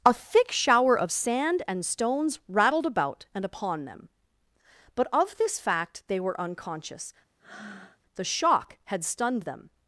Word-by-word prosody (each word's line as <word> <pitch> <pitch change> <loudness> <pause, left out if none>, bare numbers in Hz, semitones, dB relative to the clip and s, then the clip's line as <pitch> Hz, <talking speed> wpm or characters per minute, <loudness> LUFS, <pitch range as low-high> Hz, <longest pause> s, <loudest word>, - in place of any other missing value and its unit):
A 245 0 +8
thick 465 +2 +3
shower 245 -1 +6
of 175 -4 -1
sand 285 - +1
and 185 -2 -4
stones 270 - -1
rattled 260 - +3
about 140 - -3
and 195 0 -4
upon 180 -6 -6
them. - - -17 0.9
But 250 +1 +1
of 370 +8 +2
this 445 -2 0
fact 170 0 -2
they 195 -1 -2
were 185 0 -4
unconscious. 170 -3 -9 1.0
The - - -6
shock 335 0 +2
had 190 -5 -4
stunned 240 +3 -1
them. 160 - -12
235 Hz, 145 wpm, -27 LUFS, 180-290 Hz, 1.0 s, A